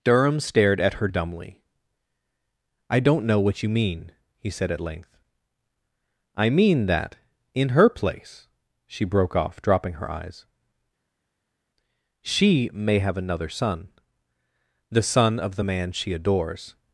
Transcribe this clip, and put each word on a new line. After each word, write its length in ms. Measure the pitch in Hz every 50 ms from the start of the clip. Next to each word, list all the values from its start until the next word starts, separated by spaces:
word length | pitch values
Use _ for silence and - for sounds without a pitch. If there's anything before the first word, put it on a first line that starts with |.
| _
Durham 360 | 123 120 123 135 143 151 151
stared 400 | - - - 113 104 101 101 -
at 140 | 90 98 -
her 120 | - 104
dumbly. 560 | 98 90 90 85 85 85 82 - - - _ _ _ _ _ _ _ _ _ _ _ _ _ _ _ _ _ _ _ _ _ _ _ _ _ _ _
"I 120 | 113 127
don't 260 | 123 139 151 160 107
know 140 | 113 107 104
what 220 | 98 104 101 -
you 60 | - 107
mean," 440 | 110 117 113 98 85 82 82 80 _ _ _ _ _ _
he 120 | - 104
said 200 | - - 92 85
at 80 | 85 78
length. 400 | 82 80 80 85 92 _ _ _ _ _ _ _ _ _ _ _ _ _ _ _ _ _ _ _ _ _ _ _ _ _ _
"I 120 | 98 107 113
mean 380 | 131 175 214 208 175 135 107
that 300 | 92 87 78 - - - _ _ _ _ _ _ _
in 180 | _ 127 135 135
her 180 | 123 151 202 240
place" 580 | - - - 92 71 - - - - - - _ _ _ _ _ _ _ _
she 160 | _ - -
broke 320 | 107 92 95 101 92 87 -
off, 260 | 90 78 - - -
dropping 340 | - 104 95 92 - 92 82
her 140 | - - -
eyes. 360 | 80 80 82 85 - - _ _ _ _ _ _ _ _ _ _ _ _ _ _ _ _ _ _ _ _ _ _ _ _ _ _ _ _ _ _ _ _ _ _ _ _
"She 480 | _ - - - 196 208 185 139 120 - -
may 260 | 101 107 104 104 101
have 180 | 98 98 90
another 320 | 95 92 90 87 82 82 78
son 400 | - - 127 110 90 85 104 - _ _ _ _ _ _ _ _ _ _ _ _ _ _ _ _ _ _ _ _
the 100 | 113 113
son 380 | 110 - - 127 117 110 110 113
of 160 | 82 104 95
the 80 | 98
man 320 | 101 98 95 92 90 90
she 200 | 87 - - 95
adores." 640 | 90 82 82 101 98 92 80 80 87 - - - _ _ _ _